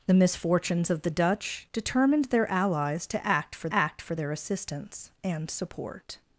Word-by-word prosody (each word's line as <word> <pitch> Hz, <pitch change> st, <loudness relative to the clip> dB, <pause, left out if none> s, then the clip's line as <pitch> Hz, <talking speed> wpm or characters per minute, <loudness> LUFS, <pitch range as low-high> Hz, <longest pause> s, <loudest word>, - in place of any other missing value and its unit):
The 185 Hz, -, +6 dB
misfortunes 180 Hz, -1 st, +3 dB
of 165 Hz, -4 st, -1 dB
the 175 Hz, -, 0 dB
Dutch 175 Hz, +6 st, 0 dB
determined 270 Hz, +6 st, +3 dB
their 235 Hz, -3 st, +2 dB
allies 170 Hz, -5 st, 0 dB
to 215 Hz, -, -4 dB
act 150 Hz, -, +1 dB
for 165 Hz, -, -6 dB
act 150 Hz, -, +2 dB
for 165 Hz, -, -6 dB
their 155 Hz, -3 st, -4 dB
assistance 155 Hz, +3 st, -6 dB
and 160 Hz, -4 st, -4 dB
support. -, -, -8 dB
175 Hz, 160 wpm, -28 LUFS, 160-200 Hz, -, The